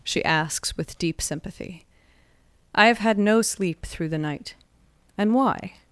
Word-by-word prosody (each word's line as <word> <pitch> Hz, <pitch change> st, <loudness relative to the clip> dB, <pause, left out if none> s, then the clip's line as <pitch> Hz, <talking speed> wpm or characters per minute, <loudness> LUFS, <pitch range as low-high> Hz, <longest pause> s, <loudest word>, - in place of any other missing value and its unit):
she -, -, -2 dB
asks, 155 Hz, -1 st, 0 dB
with -, -, -8 dB
deep 165 Hz, -2 st, -4 dB
sympathy. 165 Hz, +2 st, -8 dB, 0.9 s
"I 210 Hz, -, +8 dB
have 235 Hz, 0 st, +5 dB
had 220 Hz, -1 st, +1 dB
no 215 Hz, +2 st, +4 dB
sleep 185 Hz, -6 st, -2 dB
through 165 Hz, -2 st, -7 dB
the 160 Hz, -, -3 dB
night." 150 Hz, -2 st, -7 dB, 0.6 s
"And 210 Hz, +3 st, +1 dB
why?" 270 Hz, +1 st, 0 dB
180 Hz, 150 wpm, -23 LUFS, 160-215 Hz, 0.9 s, I